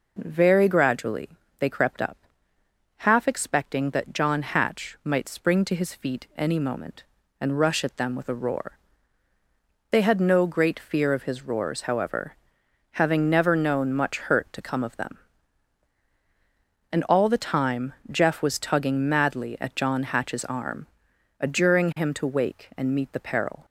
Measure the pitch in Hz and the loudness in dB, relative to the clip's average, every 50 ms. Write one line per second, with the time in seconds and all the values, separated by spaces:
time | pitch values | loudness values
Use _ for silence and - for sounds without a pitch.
0 | _ _ _ - - 170 156 160 175 180 185 196 196 196 185 170 143 131 123 - | _ _ _ -12 -12 -8 2 4 6 6 6 6 6 4 4 4 4 4 2 0
1 | - 120 107 71 - - - _ _ _ _ _ 139 135 - - 131 123 _ - | -4 -6 -6 -6 -8 -12 -18 _ _ _ _ _ -4 -4 0 0 0 0 _ -4
2 | - - - _ _ _ _ _ _ _ _ _ _ _ _ _ _ _ _ _ | -6 -6 -6 _ _ _ _ _ _ _ _ _ _ _ _ _ _ _ _ _
3 | - 208 220 233 - - - - - - - 147 135 _ - 135 139 139 - 135 | 2 4 4 4 2 -2 -4 -4 -6 -2 -2 -2 -2 _ -4 -2 -2 0 -2 -2
4 | - - - - 151 147 147 147 143 - - 160 117 - - - - - - _ | -4 -4 -4 -2 0 0 0 -2 -4 -2 0 0 0 0 -4 -10 -14 -16 -16 _
5 | _ 147 143 131 - - - - _ 175 180 190 196 - 185 165 185 - - - | _ -2 -2 -2 -2 -4 -14 -2 _ 2 2 2 2 0 -2 -2 -2 -6 -6 -8
6 | - 135 127 123 - _ _ - 151 156 165 160 143 135 120 - 80 - - - | -6 -6 -6 -6 -10 _ _ -4 -2 -2 0 0 -2 -2 -4 -6 -10 -14 -14 -16
7 | - _ _ _ _ _ _ _ 135 139 139 143 156 160 156 - - 139 _ - | -20 _ _ _ _ _ _ _ -4 -2 0 2 2 2 2 0 -4 -4 _ -4
8 | 127 123 127 131 - - 127 120 127 123 - - - - - _ _ _ _ _ | -4 -4 -4 -6 -6 -6 -6 -4 -4 -4 -4 -4 -8 -10 -14 _ _ _ _ _
9 | _ _ _ _ _ _ _ _ _ _ _ _ _ _ _ _ _ _ - 226 | _ _ _ _ _ _ _ _ _ _ _ _ _ _ _ _ _ _ 2 4
10 | 196 220 226 190 185 180 185 180 180 175 160 165 160 165 160 - - - - 151 | 4 4 4 4 4 4 6 4 4 2 2 2 2 2 0 -4 -8 -4 -2 0
11 | 147 143 139 131 - 143 131 127 139 135 120 110 101 78 - - - - 123 117 | 2 2 0 0 -2 -6 -8 -6 -6 -4 -2 -2 -2 -4 -6 -6 -4 -2 -2 -2
12 | 95 - - 57 - - - _ _ _ _ _ _ _ _ _ _ _ _ - | -2 -2 -4 -6 -6 -8 -16 _ _ _ _ _ _ _ _ _ _ _ _ 0
13 | 165 151 160 156 151 156 160 165 165 175 170 160 156 151 143 139 135 131 131 139 | 2 2 2 2 2 4 4 4 4 4 2 2 2 2 0 0 0 0 0 -2
14 | 139 - - - - - 147 117 - _ - - - - - 131 123 117 - - | -2 -2 -4 -10 0 2 2 2 2 _ -14 -14 -8 -6 -4 -4 -4 -4 -6 -8
15 | - - - _ _ _ _ _ _ _ _ _ _ _ _ _ _ _ _ _ | -10 -10 -10 _ _ _ _ _ _ _ _ _ _ _ _ _ _ _ _ _
16 | _ _ _ _ _ _ _ _ _ _ _ _ _ _ _ _ _ _ - 165 | _ _ _ _ _ _ _ _ _ _ _ _ _ _ _ _ _ _ -2 -2
17 | - - 175 185 202 220 240 233 - - - 151 139 131 123 120 123 135 - _ | 2 4 4 4 4 4 2 -2 -2 -2 0 2 2 2 0 -2 -4 -8 -8 _
18 | _ - 143 - 170 160 156 - - 147 - - - - 151 147 139 135 135 135 | _ -8 0 2 2 2 2 0 -2 -2 -2 -4 -4 0 0 0 0 0 0 0
19 | 135 143 151 151 147 143 - 131 117 117 117 - - 131 _ - 139 135 135 131 | 0 2 2 2 2 2 0 -4 -8 -8 -8 -8 -8 -6 _ -2 -2 0 0 -2
20 | 131 - - 123 123 - - 120 - - 127 123 - 69 57 - 156 _ _ _ | -4 -2 -2 -2 -2 -2 -6 -8 -6 -6 -6 -6 -4 -6 -8 -8 -12 _ _ _
21 | _ _ _ _ _ _ _ _ 139 139 143 - 180 180 180 180 175 170 160 156 | _ _ _ _ _ _ _ _ -4 -4 0 2 4 4 4 4 2 0 0 -2
22 | 160 147 143 - - 135 135 143 123 - - _ - - - - 131 131 135 139 | -2 -2 -2 -2 -4 -2 0 0 0 0 -4 _ -20 -20 -8 -4 -2 -2 0 -2
23 | 135 - - 123 - - - 117 101 - - - - - | -4 -4 -8 -10 -8 -4 -4 -2 -2 -4 -8 -12 -18 -20